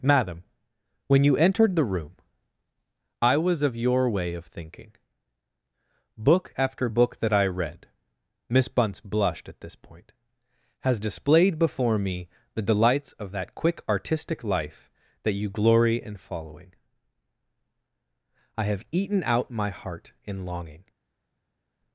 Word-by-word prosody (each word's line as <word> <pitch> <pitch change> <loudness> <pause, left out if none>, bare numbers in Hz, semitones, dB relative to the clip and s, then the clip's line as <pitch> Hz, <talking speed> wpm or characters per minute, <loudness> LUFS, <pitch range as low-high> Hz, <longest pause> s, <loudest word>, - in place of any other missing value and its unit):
"Madam, 125 - +2 0.6
when 140 0 +5
you 145 -2 +6
entered 190 - +4
the 160 - +4
room 90 - -4 1.1
I 120 +4 +5
was 170 -1 +1
of 140 -5 +1
your 125 +2 +2
way 90 -6 -2
of 85 0 -8
thinking. 80 -1 -15 1.2
Book 160 +12 +3
after 135 -1 0
book 120 +1 +2
that 110 -1 0
I 100 -1 +4
read" 90 -4 -5 0.6
Miss 130 +1 +3
Bunce 110 -6 0
blushed 100 -5 -2
at - - -17
this - - -13
point 85 +1 -24 0.7
"has 125 -4 +1
displayed 155 - +3
before 130 -9 +1
me 90 -3 -4 0.2
the 110 -1 -5
delights 120 +6 +3
of 100 -3 -10
that 95 -2 -7
quick 165 +1 -1
artistic 160 -4 -2
life 80 -7 -4 0.3
that 105 - +1
you 100 +1 -3
glory 115 +3 +4
in 105 -2 -10
following. 85 +1 -12 1.8
I 110 -2 -2
have 105 0 -3
eaten 195 +2 0
out 120 -2 +1
my 105 -4 -3
heart 90 -2 -11
in 95 -2 -7
longing. 85 -1 -9
110 Hz, 135 wpm, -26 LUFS, 95-135 Hz, 1.8 s, you